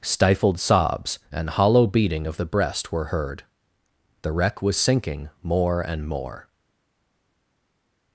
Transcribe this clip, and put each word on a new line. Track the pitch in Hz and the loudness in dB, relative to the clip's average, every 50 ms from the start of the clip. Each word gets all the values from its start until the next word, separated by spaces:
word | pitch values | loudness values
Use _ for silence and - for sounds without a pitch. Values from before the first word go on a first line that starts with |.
Stifled | - - - - 98 95 98 - - 101 90 87 | -4 -6 2 4 4 4 4 4 2 2 2 0
sobs | - - 120 107 82 - - - - - - - _ _ | 2 2 4 4 4 0 -4 -4 -8 -10 -10 -10 _ _
and | 73 80 82 80 | -8 -6 -6 -4
hollow | - - 101 104 117 123 120 | 0 2 4 6 6 6 4
beating | 107 95 113 107 92 80 78 78 | 4 2 0 0 0 -2 -4 -4
of | 78 76 | -6 -4
the | - 87 | -6 -6
breast | 80 - 101 92 71 - - - - | -2 0 -2 -2 -2 -4 -8 -8 -4
were | - 82 78 | -4 -4 -4
heard. | 78 - 82 73 69 71 - - _ _ _ _ _ _ _ _ _ _ _ _ _ _ _ | -2 -4 -4 -4 -4 -8 -12 -16 _ _ _ _ _ _ _ _ _ _ _ _ _ _ _
The | - 80 | -6 -4
wreck | 78 85 87 101 - - | 0 0 0 0 -2 0
was | 98 101 98 | -2 0 0
sinking | - - - 131 131 - - 73 73 76 78 _ _ | 2 2 2 2 2 0 -4 -8 -8 -10 -14 _ _
more | - 82 87 92 90 87 87 87 | -4 0 0 2 2 2 0 -2
and | - - 82 78 76 | -2 -4 -4 -6 -4
more. | 76 78 67 65 64 57 - - _ _ _ _ _ _ _ _ _ _ _ _ _ _ _ _ _ _ _ _ _ _ _ _ _ _ _ _ _ _ _ _ _ | -4 -6 -6 -6 -8 -12 -16 -18 _ _ _ _ _ _ _ _ _ _ _ _ _ _ _ _ _ _ _ _ _ _ _ _ _ _ _ _ _ _ _ _ _